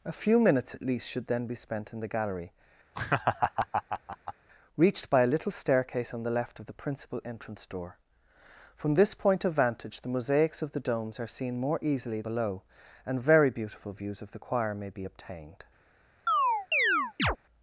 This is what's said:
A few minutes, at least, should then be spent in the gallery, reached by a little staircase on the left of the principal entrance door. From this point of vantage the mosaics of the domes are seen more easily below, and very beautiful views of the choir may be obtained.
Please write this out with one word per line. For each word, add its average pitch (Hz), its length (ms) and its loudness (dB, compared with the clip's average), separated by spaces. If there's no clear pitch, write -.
A 165 100 -6
few 226 260 4
minutes, 165 340 4
at - 80 -12
least, 123 260 -2
should 120 200 -4
then 120 180 0
be 113 80 -6
spent 107 400 -6
in 113 60 -8
the 110 80 -6
gallery, 101 460 -4
reached 190 320 2
by 127 120 6
a 123 40 6
little 156 260 0
staircase 127 640 0
on 117 80 -6
the 117 80 -4
left 120 300 -2
of 107 60 -12
the - 60 -14
principal - 540 -6
entrance 113 400 -10
door. 90 320 -8
From 151 200 0
this 196 200 6
point 190 300 2
of 185 80 2
vantage 120 480 0
the - 80 -8
mosaics 139 540 2
of 147 100 -6
the 143 80 -4
domes 113 400 -2
are 113 80 -6
seen 123 320 -4
more 143 220 0
easily 123 400 -2
below, 110 400 -2
and 131 140 -2
very 147 320 8
beautiful 107 400 -6
views 101 300 -8
of 104 100 -14
the 107 80 -12
choir 113 340 -2
may 101 160 -6
be 95 160 -8
obtained. 85 640 -12